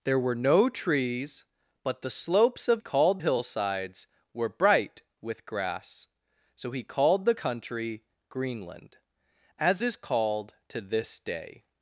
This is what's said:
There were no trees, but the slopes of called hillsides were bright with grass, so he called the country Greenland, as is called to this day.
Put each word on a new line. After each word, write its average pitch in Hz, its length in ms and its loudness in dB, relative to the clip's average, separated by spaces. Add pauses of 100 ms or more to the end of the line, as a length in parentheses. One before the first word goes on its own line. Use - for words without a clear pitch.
There 135 160 2
were 123 160 0
no 147 340 4
trees, 135 760 -2 (380)
but 131 180 -2
the 131 80 -6
slopes 214 580 2
of 233 140 2
called 185 440 2
hillsides 101 920 -2 (260)
were 117 160 -2
bright 170 540 2 (180)
with 110 240 -8
grass, 92 640 -6 (480)
so 123 160 -8
he 127 120 -6
called 175 440 2
the 233 80 2
country 117 720 -6 (240)
Greenland, 120 680 -8 (640)
as 185 240 0
is 240 140 0
called 107 560 -2 (160)
to 113 140 -8
this 110 360 -2
day. - 460 -8 (160)